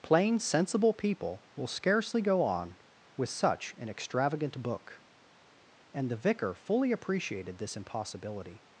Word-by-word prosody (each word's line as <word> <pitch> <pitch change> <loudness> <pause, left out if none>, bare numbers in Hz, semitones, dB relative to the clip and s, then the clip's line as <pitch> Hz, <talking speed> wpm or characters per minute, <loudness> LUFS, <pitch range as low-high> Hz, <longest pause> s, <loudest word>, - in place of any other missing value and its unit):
Plain 200 +9 +5
sensible 220 +2 +4
people 205 -2 -3
will - - -5
scarcely 225 +4 +2
go 195 -4 +4
on 90 - -1 0.4
with - - -1
such - - 0
an - - -9
extravagant 145 +1 -1
book. 120 -1 -6 0.9
And 135 -3 -2
the 120 - -3
Vicar 215 - +1
fully 245 +5 +1
appreciated 105 - -3
this 105 0 -6
impossibility. 100 -3 -8
155 Hz, 130 wpm, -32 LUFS, -, 0.9 s, Plain